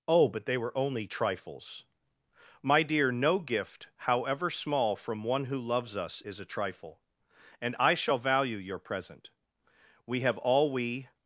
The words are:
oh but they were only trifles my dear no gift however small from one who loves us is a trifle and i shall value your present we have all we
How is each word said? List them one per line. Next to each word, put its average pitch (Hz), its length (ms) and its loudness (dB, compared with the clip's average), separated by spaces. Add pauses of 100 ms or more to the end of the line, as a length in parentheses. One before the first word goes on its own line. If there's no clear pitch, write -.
oh 160 200 8
but 110 180 -4
they 127 120 0
were 117 180 -4
only 131 300 0
trifles 90 800 -4 (760)
my 147 220 4
dear 143 280 2
no 147 280 2
gift 117 480 -4 (200)
however 135 420 0
small 127 460 0
from 107 280 -6
one 131 220 0
who 131 140 -4
loves 120 380 -4
us 85 240 -6
is 101 200 -10
a 98 60 -10
trifle 92 560 -8 (580)
and 120 200 -4
i 147 160 4
shall 135 240 0
value 131 380 2
your 95 220 -6
present - 520 -8 (760)
we 123 140 -2
have 123 160 2
all 139 340 4
we 127 380 -4 (160)